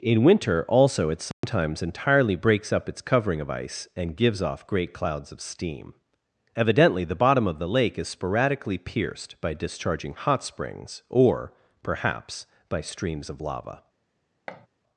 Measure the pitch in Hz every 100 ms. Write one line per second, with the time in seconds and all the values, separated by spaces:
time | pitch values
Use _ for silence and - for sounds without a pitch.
0 | 110 113 135 214 - 82 - 123 135 -
1 | 80 80 - - - 101 78 80 85 -
2 | - 139 117 87 117 104 - 98 - -
3 | - 131 107 78 69 64 65 - - -
4 | 85 80 120 98 82 71 - 98 85 -
5 | 87 73 71 71 - - 87 69 50 -
6 | _ _ _ _ _ - 113 107 165 90
7 | 85 87 123 131 104 76 85 123 110 -
8 | 82 - 92 107 139 139 - 92 - -
9 | 82 - - - 87 78 82 - 92 80
10 | 73 - - 135 - - 64 50 - -
11 | _ 120 123 67 64 _ _ _ - 82
12 | 110 58 - - - _ _ 85 - -
13 | 92 78 71 73 76 64 - - _ _
14 | _ _ _ _ - - _ _ _